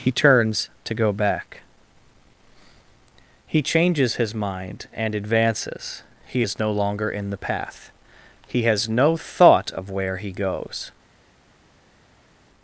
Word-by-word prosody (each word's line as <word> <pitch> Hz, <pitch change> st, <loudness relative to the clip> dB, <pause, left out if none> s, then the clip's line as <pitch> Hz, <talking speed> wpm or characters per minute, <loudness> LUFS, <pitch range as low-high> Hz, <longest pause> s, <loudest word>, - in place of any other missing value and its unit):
He 130 Hz, -, +2 dB
turns 120 Hz, -5 st, +4 dB, 0.2 s
to 110 Hz, -, -4 dB
go 110 Hz, -1 st, +2 dB
back. 100 Hz, 0 st, -2 dB, 1.9 s
He 155 Hz, -, +2 dB
changes 160 Hz, -6 st, +2 dB
his 115 Hz, -3 st, -1 dB
mind 95 Hz, -4 st, -6 dB
and 110 Hz, 0 st, -2 dB
advances. 115 Hz, +2 st, -1 dB, 0.2 s
He 125 Hz, -1 st, -1 dB
is 110 Hz, -3 st, -1 dB
no 110 Hz, -1 st, -1 dB
longer 105 Hz, +1 st, -1 dB
in 100 Hz, -1 st, -5 dB
the 100 Hz, -, -5 dB
path. -, -, -6 dB, 0.6 s
He 120 Hz, -, -1 dB
has 110 Hz, -1 st, +2 dB
no 140 Hz, +9 st, +3 dB
thought 175 Hz, +1 st, +5 dB
of 95 Hz, +1 st, -8 dB
where 95 Hz, -1 st, -3 dB
he 100 Hz, 0 st, -8 dB
goes. 95 Hz, 0 st, -5 dB
110 Hz, 125 wpm, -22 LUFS, 100-120 Hz, 1.9 s, thought